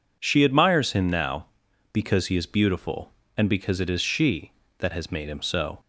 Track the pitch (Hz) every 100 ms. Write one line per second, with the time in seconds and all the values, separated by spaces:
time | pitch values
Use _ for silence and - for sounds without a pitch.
0 | _ _ - 147 143 139 180 170 123 101
1 | 90 87 69 71 - _ _ _ _ 110
2 | - 98 - 92 82 104 104 87 82 65
3 | - _ _ - 104 98 - 92 87 90
4 | - - 160 160 - _ _ _ 90 85
5 | 80 85 73 73 - 87 73 -